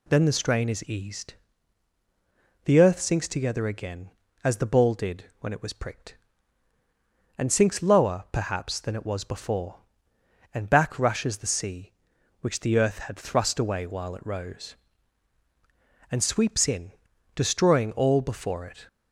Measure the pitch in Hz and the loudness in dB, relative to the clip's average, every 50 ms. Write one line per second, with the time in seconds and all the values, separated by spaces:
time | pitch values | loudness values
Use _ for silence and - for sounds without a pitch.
0 | _ - 147 147 165 156 139 - - - 123 117 117 117 110 - - - 110 98 | _ 4 4 4 4 4 2 0 0 0 0 2 0 -2 -2 -4 -6 -8 -8 -8
1 | 98 101 101 - - - - _ _ _ _ _ _ _ _ _ _ _ _ _ | -8 -10 -12 -12 -14 -14 -20 _ _ _ _ _ _ _ _ _ _ _ _ _
2 | _ _ _ _ _ _ _ _ _ _ _ _ _ - 139 151 175 185 180 - | _ _ _ _ _ _ _ _ _ _ _ _ _ 6 8 8 8 8 6 2
3 | - - 170 165 - - - 143 127 123 117 120 110 107 104 - - 90 87 87 | -2 -2 -2 -2 -2 -4 -6 -4 -4 -2 -2 -2 -4 -4 -4 -6 -10 -10 -10 -12
4 | 90 92 _ _ _ _ _ _ - 131 120 - 127 110 - 127 123 120 113 - | -14 -18 _ _ _ _ _ _ -2 -2 0 0 -2 2 4 4 4 4 2 -2
5 | 107 92 87 90 - _ _ _ - 110 104 - - 107 - _ - - - _ | -4 -6 -6 -8 -14 _ _ _ -10 -10 -8 -8 -10 -12 -12 _ -12 -12 -12 _
6 | _ - - _ _ _ _ _ _ _ _ _ _ _ _ _ _ _ _ _ | _ -20 -20 _ _ _ _ _ _ _ _ _ _ _ _ _ _ _ _ _
7 | _ _ _ _ _ _ _ - 131 131 - - 202 196 - - 170 185 208 190 | _ _ _ _ _ _ _ -4 -2 -2 4 4 4 4 2 -2 2 4 6 6
8 | 135 101 90 92 - _ - 127 98 - 98 90 - - - - - - 107 110 | 6 2 -2 -6 -10 _ -4 -4 -2 -2 -6 -6 -6 -8 -10 -6 -6 -6 -6 -6
9 | - 107 101 98 - _ 104 - - - 110 95 87 90 - - _ _ _ _ | -4 -4 -4 -6 -4 _ -10 -8 -4 -4 -2 -2 -4 -8 -12 -20 _ _ _ _
10 | _ _ _ _ _ _ _ _ _ _ - 113 104 101 139 147 156 - - - | _ _ _ _ _ _ _ _ _ _ -8 -8 0 4 4 4 4 2 -2 0
11 | 127 120 113 - - 131 104 - - - - - - 101 90 90 95 _ _ _ | 0 0 0 0 -4 -4 -6 -4 -6 -6 -4 -4 -4 -8 -10 -10 -16 _ _ _
12 | _ _ _ _ _ _ _ _ - 120 - - - 117 113 113 110 107 - - | _ _ _ _ _ _ _ _ -8 -6 -6 -2 0 2 4 4 4 2 0 -6
13 | - - 101 - - - - 127 107 - - - 123 104 101 90 90 87 98 92 | -12 -12 -14 -14 -12 0 0 0 0 0 -2 -2 -2 -2 -2 -4 -4 -6 -8 -8
14 | 90 90 90 - - 107 101 92 90 90 95 - - - - _ _ _ _ _ | -8 -8 -10 -10 -8 -8 -8 -8 -8 -10 -12 -14 -16 -18 -20 _ _ _ _ _
15 | _ _ _ _ _ _ _ _ _ _ _ _ _ _ _ _ _ _ _ _ | _ _ _ _ _ _ _ _ _ _ _ _ _ _ _ _ _ _ _ _
16 | _ _ - 123 - - - - 226 214 _ - - - 120 87 85 98 - _ | _ _ -4 -2 -2 0 0 0 0 2 _ 0 0 0 -2 -4 -8 -14 -20 _
17 | _ _ _ _ _ _ _ - 120 - - - 180 180 165 131 110 107 - - | _ _ _ _ _ _ _ -2 -2 -2 0 2 4 6 6 4 2 -2 -2 0
18 | 131 135 139 139 131 131 117 - - 107 90 87 87 90 - - - - _ _ | 2 2 2 2 0 -2 -8 -6 -6 -6 -6 -6 -8 -14 -18 -20 -20 -20 _ _
19 | _ _ | _ _